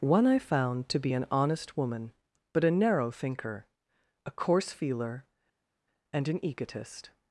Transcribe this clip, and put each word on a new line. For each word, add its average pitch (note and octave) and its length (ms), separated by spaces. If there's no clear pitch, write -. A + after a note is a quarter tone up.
One E3+ 240
I C4 140
found B2+ 500
to D3+ 100
be C3+ 140
an B2+ 180
honest C#3+ 460
woman, A#2 380
but E3 100
a E3 80
narrow F3 400
thinker, A#2 540
a C#3 60
coarse - 400
feeler, A#2+ 540
and C#3+ 160
an D#3 160
egotist. - 640